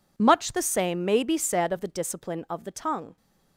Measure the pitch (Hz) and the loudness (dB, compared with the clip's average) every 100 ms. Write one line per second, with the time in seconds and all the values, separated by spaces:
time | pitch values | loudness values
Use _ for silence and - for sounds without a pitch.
0 | _ - 220 339 - - - 214 180 175 | _ 2 6 6 2 -2 0 0 0 0
1 | 180 220 247 320 - 180 170 180 190 - | 2 2 2 -2 0 0 0 -2 -4 -6
2 | 165 180 - 170 - 175 202 - - 226 | -6 -6 -8 -8 -6 -10 -10 -8 -4 -4
3 | 143 - _ _ _ | -8 -18 _ _ _